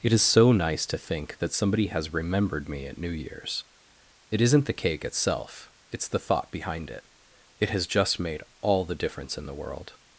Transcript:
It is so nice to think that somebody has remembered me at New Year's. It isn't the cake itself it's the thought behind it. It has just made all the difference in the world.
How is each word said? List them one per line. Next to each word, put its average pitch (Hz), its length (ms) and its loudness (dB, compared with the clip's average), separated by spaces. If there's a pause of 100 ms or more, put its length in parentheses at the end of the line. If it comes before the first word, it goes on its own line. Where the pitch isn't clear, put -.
It 110 120 4
is 110 100 6
so 117 280 8
nice 80 360 2
to 78 100 -4
think 78 400 -6
that 82 160 -2
somebody 104 340 2
has 78 260 -4
remembered 82 540 0
me 71 200 -8
at - 100 -12
New 85 140 -6
Year's. - 540 -10 (640)
It 107 100 0
isn't 143 240 6
the - 80 -4
cake 80 320 -2
itself - 640 -4 (220)
it's - 160 -4
the - 120 -2
thought - 340 -2
behind 82 360 -6
it. - 140 -14 (560)
It - 120 0
has 92 140 0
just - 360 0
made 82 240 -4 (180)
all 98 220 2
the 85 100 -4
difference 71 420 -6
in 73 100 -10
the 69 80 -10
world. 69 400 -10 (240)